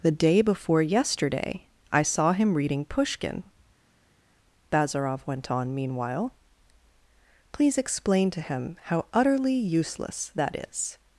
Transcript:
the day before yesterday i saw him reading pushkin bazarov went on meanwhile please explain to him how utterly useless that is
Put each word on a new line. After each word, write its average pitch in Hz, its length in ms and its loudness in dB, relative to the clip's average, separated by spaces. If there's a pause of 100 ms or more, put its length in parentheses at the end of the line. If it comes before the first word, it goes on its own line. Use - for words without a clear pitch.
the 165 100 4
day 160 300 4
before 185 400 2
yesterday 160 840 -2 (240)
i 147 100 4
saw 160 300 2
him 196 240 2
reading 143 300 -2
pushkin - 580 -4 (1300)
bazarov 139 560 0
went 135 240 -6
on 127 240 -2
meanwhile 131 640 -4 (1160)
please 285 240 4
explain 190 540 2
to 160 100 -8
him 147 460 -6
how 165 280 0
utterly 262 400 2
useless 170 840 -2
that 143 200 -2
is - 420 -8 (220)